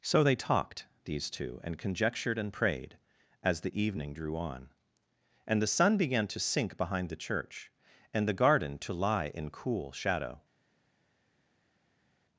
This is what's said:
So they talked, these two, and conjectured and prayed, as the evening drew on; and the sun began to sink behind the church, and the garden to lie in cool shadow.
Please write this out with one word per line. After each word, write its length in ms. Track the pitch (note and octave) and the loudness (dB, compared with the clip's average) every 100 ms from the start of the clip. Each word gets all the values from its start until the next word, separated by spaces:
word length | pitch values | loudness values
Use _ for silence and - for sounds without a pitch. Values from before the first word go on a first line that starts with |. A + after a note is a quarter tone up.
So 220 | - D#3+ | 4 4
they 120 | C#3+ | 6
talked, 520 | B2+ - A#2 - - - _ | 4 2 2 2 -10 -16 _
these 240 | - D2 - | -6 -4 -4
two, 300 | - C2 B1 | -6 -6 -6
and 140 | E2+ E2 | -6 -4
conjectured 640 | G#2 F2+ A2 - B2 A2 | -4 2 0 2 -2 0
and 120 | G#2 | -2
prayed, 460 | - G#2+ C#2 C2 - _ _ _ _ | 2 2 2 -8 -18 _ _ _ _
as 180 | F#2 E2 | 0 0
the 200 | - - | -2 0
evening 320 | G#2 F#2 D2 | -2 -2 -6
drew 220 | D2 D#2 | -6 -4
on; 340 | D#2+ E2 C2 C2 _ _ _ _ _ _ _ | -4 -4 -8 -14 _ _ _ _ _ _ _
and 160 | - A2 | 0 2
the 60 | G#2+ | 2
sun 300 | - F3+ G#3+ | 4 4 4
began 280 | D#3 B2 G#2+ | 2 2 0
to 120 | - | -2
sink 380 | - D#3 G#2+ - | -2 0 -2 -2
behind 320 | F2 F#2+ F2+ | -2 0 -2
the 80 | D#2+ | -6
church, 520 | - F#2 - - - _ _ - _ | -4 -4 -4 -14 -18 _ _ -20 _
and 140 | A2 G#2 | 0 0
the 60 | |
garden 440 | F#2+ B2+ D3 D2+ C#2+ | 4 4 4 0 -6
to 160 | - | -6
lie 360 | F2 G2 G#2 D2+ | 0 0 0 -2
in 160 | E2 D2+ | -4 -8
cool 420 | - C3 A2 C#2 | -6 -4 -2 -4
shadow. 480 | - G2+ F2 C2 C2 _ _ _ _ _ _ _ _ _ _ _ _ _ _ _ _ _ _ _ | -4 -2 -2 -4 -10 _ _ _ _ _ _ _ _ _ _ _ _ _ _ _ _ _ _ _